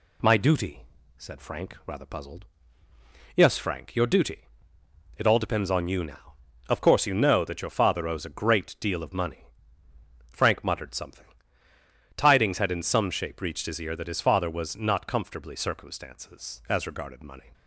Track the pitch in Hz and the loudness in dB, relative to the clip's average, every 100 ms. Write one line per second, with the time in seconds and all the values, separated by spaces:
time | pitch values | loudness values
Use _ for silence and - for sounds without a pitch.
0 | _ _ 110 110 117 151 90 - - - | _ _ 4 4 4 2 0 -8 -20 -20
1 | _ _ - 73 - 78 92 - - 73 | _ _ -14 -14 -10 -8 -8 -10 -10 -10
2 | 71 78 69 80 - _ _ _ _ - | -8 -12 -10 -16 -18 _ _ _ _ -20
3 | - - - - 156 - - 65 64 117 | -20 -20 -6 6 6 6 -6 -6 -6 -2
4 | 117 196 151 - - - _ - _ - | 2 2 2 -6 -18 -20 _ -20 _ -20
5 | - - 107 113 107 110 92 92 87 95 | -20 0 4 4 2 -2 0 0 0 -4
6 | 80 69 - - - - - 123 175 123 | -4 -10 -20 -20 -20 -20 -4 2 6 4
7 | - 95 143 104 82 85 82 - 113 87 | 2 0 4 2 0 -6 -8 2 2 2
8 | 82 80 80 - 107 110 - - 104 90 | -4 -6 -8 -4 2 2 0 -6 -4 -4
9 | 78 95 87 - - _ - - - - | -4 -4 -4 -6 -20 _ -20 -20 -20 -20
10 | - - - - 123 104 98 85 71 - | -20 -20 -20 2 2 2 -2 -4 -6 -10
11 | 73 - - _ _ _ _ _ _ _ | -12 -16 -20 _ _ _ _ _ _ _
12 | _ - 147 135 107 90 98 87 - 117 | _ 2 4 6 4 0 -2 -2 2 2
13 | 98 - 80 - 90 78 - 80 80 82 | 2 -2 -8 -6 -6 -6 -8 -8 -8 -6
14 | 85 82 135 104 85 82 80 110 110 98 | -6 -2 2 2 0 -4 -6 -4 -2 -2
15 | - 120 95 - 76 71 92 87 71 - | -2 -4 -4 -12 -12 -8 -6 -8 -12 -16
16 | 65 62 - - - - - 98 87 76 | -16 -18 -20 -16 -16 -16 -4 -4 -4 -10
17 | 71 64 71 67 - _ | -12 -12 -16 -18 -20 _